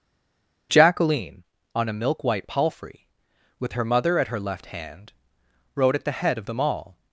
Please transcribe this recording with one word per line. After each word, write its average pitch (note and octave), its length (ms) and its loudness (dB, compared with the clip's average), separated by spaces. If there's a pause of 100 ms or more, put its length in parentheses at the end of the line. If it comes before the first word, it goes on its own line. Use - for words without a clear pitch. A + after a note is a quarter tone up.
(720)
Jacqueline D3+ 720 4 (320)
on A2+ 140 0
a G#2+ 40 -4
milk A#2 300 -2
white A2 240 -2
palfrey, - 640 -4 (500)
with - 140 -6
her A#2+ 100 -2
mother B2 380 2
at B2+ 80 -2
her G#2+ 100 -4
left G2+ 280 -6
hand, E2+ 440 -14 (640)
rode C3+ 220 4
at - 80 -6
the C#3+ 80 -2
head C3+ 260 -2
of G#2 80 -10
them A#2 160 -4
all. A#2+ 380 -4 (140)